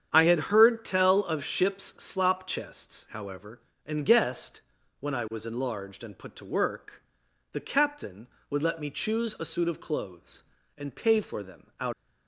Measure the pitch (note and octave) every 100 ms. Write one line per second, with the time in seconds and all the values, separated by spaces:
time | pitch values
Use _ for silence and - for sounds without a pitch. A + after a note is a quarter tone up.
0 | _ D#3 E3 E3+ - G#3+ A#3 A#3 - F#3
1 | F#3 G3 F3 D#3 - - F#3+ F#3+ - -
2 | - F#3 F#3 F#3 - - G2 - - -
3 | - A2 G2+ F#2 G2+ A#2+ _ _ - D3+
4 | C#3+ A#3 B2+ B2+ - - _ _ _ _
5 | C#3+ C3 A2+ A2+ A2+ A#2 C3 G#2+ G2 -
6 | A2 G2+ G#2+ - G2 E3 D#3+ G#2 - -
7 | _ _ _ _ _ D3 - C#4 D4 -
8 | G#2 F#2 A#2+ _ _ C#3+ D#3+ D#3+ D3+ -
9 | - A3 A#3 - E3+ - E3+ D#3+ - D3
10 | G2+ F2 - - _ _ _ _ - -
11 | A3+ A3 - A2 F#2+ E2 - _ B2+ A#2+
12 | _ _